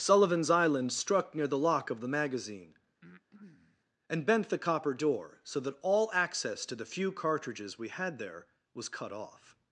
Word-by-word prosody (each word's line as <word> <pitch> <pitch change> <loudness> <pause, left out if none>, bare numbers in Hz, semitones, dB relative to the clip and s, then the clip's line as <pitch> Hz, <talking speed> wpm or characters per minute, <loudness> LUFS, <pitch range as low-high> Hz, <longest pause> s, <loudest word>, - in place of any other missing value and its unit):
Sullivan's 185 -5 +6
Island 155 -7 +4
struck 190 +1 +1
near 155 -2 0
the 140 -1 0
lock 155 -2 +2
of 110 - -5
the 125 - -6
magazine, 125 - -3 1.4
and 165 +1 -2
bent 220 -1 +4
the - - 0
copper 155 -4 0
door, 150 +3 -2
so 145 - -5
that 140 0 -6
all 210 +4 +3
access 340 - 0
to - - -7
the - - -9
few 190 +1 -3
cartridges 120 - -4
we 115 -1 -8
had 185 -2 -5
there - - -11 0.3
was - - -8
cut - - -9
off. - - -14
155 Hz, 175 wpm, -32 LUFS, 135-185 Hz, 1.4 s, Sullivan's